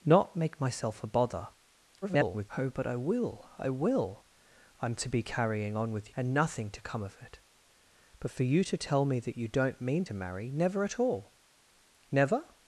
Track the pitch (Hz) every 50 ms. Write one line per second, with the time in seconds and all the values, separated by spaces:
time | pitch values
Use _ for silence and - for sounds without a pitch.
0 | - 147 160 196 - - - 170 160 156 - - 135 127 - - - 110 107 -
1 | - 107 - 120 123 120 - 85 - - - _ _ _ _ _ _ _ _ -
2 | 190 208 185 143 127 - - 107 104 - - - 131 135 - - 127 123 123 123
3 | 127 156 233 247 233 131 101 - - - - - - 135 131 131 151 220 269 262
4 | 113 92 98 - - _ _ - - - - - - - - - - 117 117 -
5 | - 123 - 120 110 - - - 117 110 110 107 107 104 107 107 113 113 110 107
6 | 104 - - - 127 127 127 143 156 151 - - 110 104 - - - - - 117
7 | 101 95 - - - - - - _ _ _ _ _ _ _ _ _ _ _ _
8 | - _ - - - 127 - - 131 127 139 175 196 - - - - - 147 139
9 | 143 139 131 123 120 123 - 120 117 110 - 135 131 135 - - 127 127 139 175
10 | 190 - 107 98 92 90 90 95 110 127 139 151 170 185 196 196 202 202 - -
11 | 247 262 180 98 101 - _ _ _ _ _ _ _ _ _ _ _ _ _ _
12 | _ _ 139 139 139 135 208 277 339 - - _ _